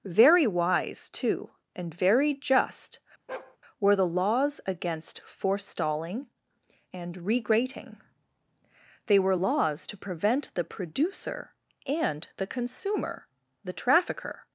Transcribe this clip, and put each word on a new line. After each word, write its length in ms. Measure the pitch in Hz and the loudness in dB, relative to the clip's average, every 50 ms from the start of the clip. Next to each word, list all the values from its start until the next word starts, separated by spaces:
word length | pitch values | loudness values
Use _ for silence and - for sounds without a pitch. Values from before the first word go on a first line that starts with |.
| _ | _
Very 440 | 202 170 202 233 294 339 359 311 | 0 6 8 8 8 8 6 4
wise, 640 | 220 175 175 170 180 185 156 - - - - - - | 4 2 2 2 2 2 0 0 -2 -8 -10 -14 -12
too, 420 | - - - 233 180 - - - _ _ _ _ _ | -8 -2 0 0 0 0 -4 -10 _ _ _ _ _
and 180 | - 175 165 165 | -8 -8 -8 -2
very 400 | - 185 185 220 262 294 302 277 | 0 2 4 4 4 2 2 -2
just, 680 | 269 - - 262 240 - - - - - - - - _ _ - _ _ - - - - - _ _ - - _ _ | -4 0 2 2 2 2 0 -6 -16 -16 -16 -16 -18 _ _ -20 _ _ -12 -12 -12 -12 -16 _ _ -20 -20 _ _
were 160 | 202 196 202 | 4 4 4
the 120 | 190 190 175 | 4 2 2
laws 520 | 170 175 185 202 226 254 277 294 285 - _ | 2 0 0 2 2 2 0 0 -2 -4 _
against 540 | - 185 170 - 175 165 160 - - - - - | -6 -4 -2 -4 -4 -4 -4 -8 -12 -16 -16 -16
forestalling 1000 | - - _ - 190 196 202 - - - - 170 156 151 151 165 170 190 254 294 _ _ _ _ _ _ _ _ _ _ _ _ _ - | -20 -12 _ -2 0 0 -2 -4 -8 -4 -2 -2 -2 -2 -2 -4 -6 -6 -8 -8 _ _ _ _ _ _ _ _ _ _ _ _ _ -10
and 240 | 180 175 175 170 | -8 -8 -8 -8
regrating. 800 | 185 170 185 226 247 226 - 220 226 254 254 - - - - - - _ _ _ _ _ _ _ _ _ _ _ _ _ _ _ _ _ - - _ _ | -6 -2 0 0 0 2 2 2 2 2 -2 -6 -10 -12 -12 -18 -20 _ _ _ _ _ _ _ _ _ _ _ _ _ _ _ _ _ -20 -20 _ _
They 100 | - 202 | 2 4
were 180 | 196 185 190 190 | 4 4 2 2
laws 540 | 170 180 214 285 311 196 156 147 151 - | 2 0 0 2 2 0 0 -2 -4 -8
to 120 | - - | -12 -12
prevent 540 | - - 202 180 160 - 208 247 285 - - _ | -10 -8 -8 -6 0 0 2 2 0 -2 -4 _
the 80 | 180 170 | -4 -4
producer 880 | _ - - 180 160 - - 294 392 - - - - - - - - _ _ _ _ _ _ _ | _ -6 -8 -8 -6 0 0 0 0 -2 -6 -6 -6 -6 -8 -10 -14 _ _ _ _ _ _ _
and 420 | - 285 339 294 175 147 151 - - _ | -4 -2 0 0 -2 -2 -4 -10 -14 _
the 100 | - 190 | -6 -6
consumer 800 | 196 - 254 240 247 - - - 381 427 330 147 - - - - _ _ _ _ _ _ _ _ | -4 -4 -4 -4 -4 -6 -6 -4 -2 -2 -2 -2 -4 -6 -10 -14 _ _ _ _ _ _ _ _
the 100 | 185 180 | -10 -10
trafficker. 760 | - - 247 269 339 359 - - - - - - - - _ | -4 0 4 4 4 2 0 -8 -8 -8 -10 -12 -12 -16 _